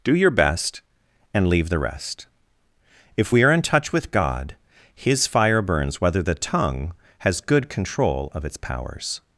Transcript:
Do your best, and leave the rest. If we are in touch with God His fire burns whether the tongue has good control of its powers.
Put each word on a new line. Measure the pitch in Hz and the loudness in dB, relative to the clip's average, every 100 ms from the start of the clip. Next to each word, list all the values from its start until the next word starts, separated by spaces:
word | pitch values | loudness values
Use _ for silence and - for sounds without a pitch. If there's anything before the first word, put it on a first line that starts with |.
Do | - | 2
your | 170 190 | 4 4
best, | 107 73 82 - - _ _ _ _ _ | 4 2 0 -6 -10 _ _ _ _ _
and | 104 90 | 0 4
leave | 87 80 | 4 2
the | 85 | -2
rest. | 64 - - - - _ _ _ _ _ _ _ _ - | -2 -6 -14 -14 -18 _ _ _ _ _ _ _ _ -4
If | 107 | 2
we | 120 | 4
are | 131 | 4
in | 165 | 4
touch | - 151 - | 2 0 0
with | 165 - | -4 -2
God | 104 76 64 65 - _ _ _ | -2 0 -4 -8 -14 _ _ _
His | - 120 135 - | -4 0 0 2
fire | 120 110 110 | 2 4 2
burns | 95 80 69 - | 2 0 0 0
whether | 90 87 | 0 2
the | 87 | 0
tongue | 82 - 175 95 65 78 - _ _ | -2 -2 -2 -2 -2 -8 -10 _ _
has | 101 90 | -2 -2
good | - 147 123 | 0 0 0
control | - 92 - 113 67 69 | -6 -6 -2 -2 -2 -6
of | - | -6
its | 71 - | -8 -10
powers. | - 64 64 - - - _ | -10 -8 -8 -12 -12 -12 _